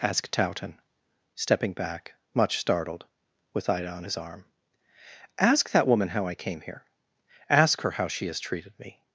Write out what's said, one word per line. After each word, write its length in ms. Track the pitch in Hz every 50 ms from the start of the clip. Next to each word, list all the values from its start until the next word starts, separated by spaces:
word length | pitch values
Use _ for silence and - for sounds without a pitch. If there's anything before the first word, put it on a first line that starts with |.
asked 300 | - 104 95 - - -
Towton, 480 | - - 101 87 85 - - 92 90 _ _ _ _ _ _ _ _ _ _ _ _
stepping 380 | - - - 110 - - 101 90
back 400 | - 92 87 85 85 _ - - _ _ _ _
much 240 | 123 107 - -
startled, 480 | - - - 87 85 82 82 82 85 - _ _ _ _ _ _ _ _ _ _
with 160 | 107 - -
Ida 200 | 95 90 90 90
on 160 | 90 90
his 160 | 87 - -
arm. 280 | 85 82 85 87 98 95 _ _ _ _ _ _ _ _ _ _ - - - - - - _ _ -
"Ask 320 | 190 226 277 294 - -
that 160 | - 170 143
woman 240 | 135 120 107 98 87
how 180 | 90 110 98
I 80 | 90 87
came 260 | - - 95 87 78
here; 220 | - - - - _ _ _ _ _ _ _ _ _ _ - - - _
ask 300 | 123 143 160 160 - -
her 120 | - 101
how 180 | - - 92 87
she 180 | - - 104
has 140 | 87 80 -
treated 320 | - - 95 85 80 101 _
me. 220 | _ - - - _ _ _